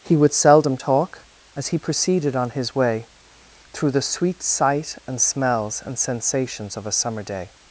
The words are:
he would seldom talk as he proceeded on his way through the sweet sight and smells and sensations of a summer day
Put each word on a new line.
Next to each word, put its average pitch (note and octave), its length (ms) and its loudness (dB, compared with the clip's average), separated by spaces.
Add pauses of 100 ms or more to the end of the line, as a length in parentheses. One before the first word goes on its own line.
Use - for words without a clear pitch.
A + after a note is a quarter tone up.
he E3 160 2
would D3 160 6
seldom D3 440 6
talk C#3 500 0 (300)
as C#3 140 -6
he D#3+ 100 -2
proceeded D#3 560 0
on B2 160 -2
his B2 240 -6
way A#2 320 0 (680)
through D3 180 0
the C3+ 100 2
sweet - 420 -2
sight C#3+ 540 -2 (100)
and B2+ 120 -8
smells A#2 680 -2
and B2+ 120 -8
sensations A#2+ 800 -4
of G#2 100 -10
a G#2 40 -6
summer A2+ 320 -4
day F#2+ 280 -8 (200)